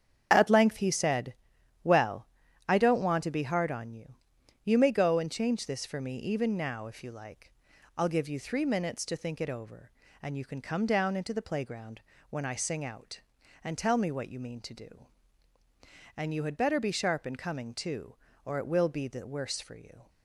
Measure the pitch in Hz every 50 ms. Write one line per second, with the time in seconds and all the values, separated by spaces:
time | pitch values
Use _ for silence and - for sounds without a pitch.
0 | _ _ _ _ _ _ 190 196 208 - 220 220 220 220 - - 202 190 175 -
1 | - 156 139 123 123 127 - _ _ _ _ _ _ _ _ _ _ 165 175 156
2 | 123 104 98 98 - _ _ _ _ _ _ _ _ - 190 202 226 240 240 226
3 | 190 180 165 165 160 170 147 156 147 127 170 175 170 160 139 117 113 117 113 113
4 | 113 - - _ _ _ _ _ _ _ _ _ _ 208 220 233 262 277 220 208
5 | 185 170 165 165 165 160 - - 226 240 240 220 - - 135 127 - - - 143
6 | 135 131 127 - - 180 214 214 240 233 208 180 156 139 120 113 110 113 113 -
7 | - 123 113 110 107 107 - _ - _ _ _ _ _ _ - - - _ -
8 | 170 175 160 160 143 147 147 139 - - - 269 311 285 226 185 175 170 - -
9 | - - 170 - - 170 160 - 160 143 127 117 110 110 113 117 120 - _ _
10 | _ - - - - 147 143 139 131 - 139 135 - - 156 185 220 220 220 196
11 | 190 190 190 190 180 - 220 214 - - 165 143 131 - 123 113 113 110 110 -
12 | _ _ _ - _ _ - 147 143 131 127 - - - 165 156 147 127 110 113
13 | - _ - - _ _ _ _ _ - - - - 160 160 - - 220 240 240
14 | 208 165 139 135 117 - 113 127 127 120 120 117 - - 120 113 110 - - -
15 | 127 _ _ _ _ _ _ _ _ _ _ _ _ _ _ _ - - - -
16 | - - _ - 156 156 156 156 151 151 147 - 240 285 302 294 220 208 185 -
17 | - 185 165 147 - 127 131 - - 180 156 135 120 117 117 - - 180 147 110
18 | 73 - - _ _ _ _ _ _ 127 143 143 123 131 165 180 175 165 139 151
19 | 135 127 - 123 90 113 139 143 135 - - - - - 117 113 117 - - 120
20 | 120 _ _ _